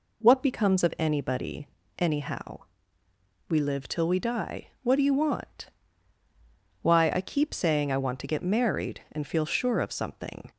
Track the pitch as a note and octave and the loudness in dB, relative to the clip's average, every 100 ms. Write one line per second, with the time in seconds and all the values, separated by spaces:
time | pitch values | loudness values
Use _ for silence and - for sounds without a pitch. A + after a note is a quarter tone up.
0 | _ _ A3 C4+ C4+ - G3+ F#3 E3+ - | _ _ 6 6 4 2 2 4 2 0
1 | D#3 D3+ C3+ B2+ D2+ C2+ C#3+ _ _ - | 0 0 0 -4 -4 -8 -12 _ _ -2
2 | F3 D3 C3+ C#3+ - - - _ _ _ | 0 0 -4 -8 -8 -16 -18 _ _ _
3 | _ _ _ _ _ D#3 C#3+ C#3 - - | _ _ _ _ _ 0 0 -2 -4 -2
4 | E3 F3+ A3+ A#3+ - - - _ A#3+ C4+ | 0 0 0 -4 -6 -8 -12 _ 0 2
5 | C#4 C#4 D4+ - - - - _ _ _ | 2 2 0 -2 -6 -16 -20 _ _ _
6 | _ _ _ _ - _ _ _ E3+ E3 | _ _ _ _ -20 _ _ _ 2 4
7 | E3 - - - D4+ - E3 D3+ C#3+ C3+ | 4 0 -2 -2 -2 0 2 2 0 0
8 | C3 B2+ D3 D3+ F3+ G#3 A#3+ E2 F#2 - | -2 -4 -4 -2 0 0 0 -2 -4 -8
9 | - D3+ C#3+ D#3+ D#3 - B3 G#3 G#2 - | -10 -8 -2 -2 0 -2 0 0 -2 -4
10 | F#2+ - - G1+ - | -6 -6 -12 -12 -16